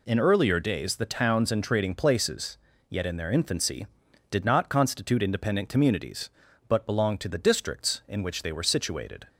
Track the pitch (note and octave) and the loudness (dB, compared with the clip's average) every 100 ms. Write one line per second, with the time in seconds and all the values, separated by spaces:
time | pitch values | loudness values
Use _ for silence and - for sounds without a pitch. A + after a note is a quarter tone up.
0 | - A#2 D3+ G3+ B2 E2+ G#2 E2 F2 - | 2 2 4 6 4 4 2 -2 -4 -4
1 | A2 - A#2 A2+ A2+ A2 - A2 F#2+ F2+ | -6 0 2 2 2 0 0 0 0 0
2 | D#3 A#2+ - C2+ - - _ _ _ F2+ | 2 2 0 -6 -10 -14 _ _ _ -4
3 | F2+ E2+ E2 C#3 - F2 - A#1+ G#2+ _ | -4 -4 -2 0 0 -2 -4 -6 -12 _
4 | _ _ _ G2+ G2+ C#3+ - C#3 C3+ - | _ _ _ -2 2 0 2 2 2 -2
5 | G2+ B2 G2 F#2+ G#2+ G2+ - C3 C#3+ F#2 | -2 0 0 -2 -2 -2 0 4 4 2
6 | B1+ - - _ _ _ _ A2+ - G#2 | -4 -12 -14 _ _ _ _ -2 0 0
7 | G#2+ G2+ G2 E2+ A3 A3+ - - - - | 0 0 -6 0 0 0 -4 -6 -6 -6
8 | _ G#2 G2+ - E2 D#2 - D3+ - D#2 | _ -4 -4 -4 -6 -4 -2 -2 -2 -8
9 | G#1+ G1+ - | -8 -14 -18